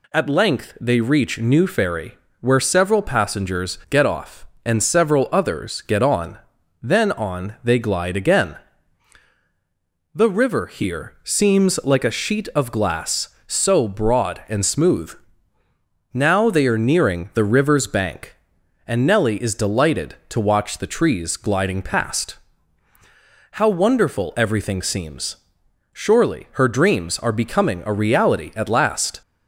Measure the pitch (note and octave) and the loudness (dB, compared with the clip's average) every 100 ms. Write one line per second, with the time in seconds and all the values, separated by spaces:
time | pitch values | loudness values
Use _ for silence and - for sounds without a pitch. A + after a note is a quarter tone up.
0 | _ D#3 D3 D3 G#3+ B2 - - A#2 A#2+ | _ -4 0 2 2 0 -6 -8 0 0
1 | A2+ D3+ A#2+ - A2+ D3 F#3 - F#2 E2+ | 2 2 0 -2 2 2 2 0 -2 -2
2 | D#2+ _ _ _ B2 C3 - F#3 F#3+ G#3+ | -10 _ _ _ 2 2 4 2 2 0
3 | G3+ B2 G2+ G#2 F#2 F2+ F#2 - - C3+ | 0 0 0 -2 -4 -4 -6 -10 -2 2
4 | B2+ D#2 - - - - A#2 A2+ - E3+ | 2 -2 -8 -20 -20 -10 -2 0 2 0
5 | D#3 D3 C3 F#3 D#3 D#2+ - - - G#2 | 2 2 2 0 -2 -6 -10 -14 -4 0
6 | C3+ G#2 E2 - _ _ _ _ A#2+ G3+ | 2 0 -4 -14 _ _ _ _ -2 0
7 | G#3+ - G#2 F2+ F2+ - A#2+ B2 A2+ F2+ | 0 -2 -4 -6 -8 -6 0 2 2 -2
8 | F2+ F#2+ G2 F#3+ F2+ D2 _ _ _ _ | -2 -2 2 2 0 -8 _ _ _ _
9 | _ _ _ _ _ _ _ _ _ _ | _ _ _ _ _ _ _ _ _ _
10 | _ D3+ A3 F#3+ B3+ D3 F2+ - G2 E2 | _ 0 0 2 0 0 -6 -6 -6 -6
11 | D2+ _ - - G#3 G3 F#3+ - C3+ C3+ | -12 _ -6 0 4 4 2 0 0 2
12 | A#2 - - G#2+ G2+ D3+ B2+ A2+ G2 D#2+ | 0 -4 -4 -6 -2 -4 -2 -2 -2 -2
13 | - - - _ _ - - F#3 A2 G2+ | -6 -6 -8 _ _ -4 2 2 0 0
14 | A2 B2 F#2 E2+ - G#2 G2 - F3 G#2 | 2 2 0 -6 -6 -4 -2 2 2 0
15 | D#2+ - _ _ _ _ _ _ _ _ | -4 -16 _ _ _ _ _ _ _ _
16 | _ B2 D3 F#3+ A3+ E3+ C3 A2 A2+ F3 | _ -2 2 2 2 2 2 2 2 2
17 | B2+ F2 F2+ - G#2 B2+ C#3+ D3 - G#2 | 2 -2 -4 -2 2 4 4 2 2 -2
18 | F2+ - - _ _ _ _ _ - A#2 | -4 -8 -20 _ _ _ _ _ -4 0
19 | C#3 G#3+ C3 G#2 A#2 - G#2 G#2+ D#3 G#2+ | 2 4 2 0 -4 -2 -2 2 2 0
20 | C#2+ - _ B2 G#2 G#2 - - F#2+ - | -6 -14 _ -2 2 0 0 -10 -10 -2
21 | E3 G2 E2 - - F#2+ F#2+ F#2+ - F#3+ | 0 0 -4 -6 -2 -2 -2 -4 -2 -4
22 | - - - - _ _ _ _ _ _ | -2 -6 -8 -14 _ _ _ _ _ _
23 | _ _ _ _ _ - A3 F3 G#3 C4 | _ _ _ _ _ 0 0 4 2 2
24 | E3 - E2+ - A2 G#2+ G2+ F#2+ - G2+ | 0 0 -4 -2 0 0 -2 -4 -4 -6
25 | D#2+ C#2+ - - _ _ _ _ _ - | -8 -10 -10 -12 _ _ _ _ _ -6
26 | - A#3 D#3+ D2 - - B2+ A#2 F#3 C3 | 2 4 4 -2 -10 0 0 4 2 2
27 | E2+ - A#2+ G#2+ A#2 - F#3 F2 G#2 G#2 | -4 -4 -2 -2 -2 0 0 -2 -4 0
28 | G#2+ C#3+ G#3+ F#2+ D2+ A2 G#2+ A#2 D3 - | 2 2 2 0 -4 -6 -2 0 0 -2
29 | - - _ _ | -6 -8 _ _